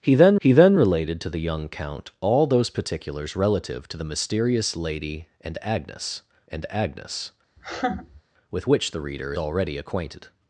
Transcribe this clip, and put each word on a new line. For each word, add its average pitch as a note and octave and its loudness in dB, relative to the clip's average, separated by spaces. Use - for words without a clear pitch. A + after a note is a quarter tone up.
He C3+ 6
then F3+ 8
he C3 6
then F3+ 10
related E2 2
to - -6
the E2 -4
young D#2+ -2
count D2 -10
all C3 2
those B2 2
particulars D2+ -6
relative F#2 -2
to - -12
the D#2+ -6
mysterious G#2+ -2
lady D#2 -6
and E2 -8
Agnes - -6
and D#2 -8
Agnes, - -6
with - -6
which - 0
the D#2+ -6
reader C#2+ -8
already D#2+ -2
acquainted. D#2 -8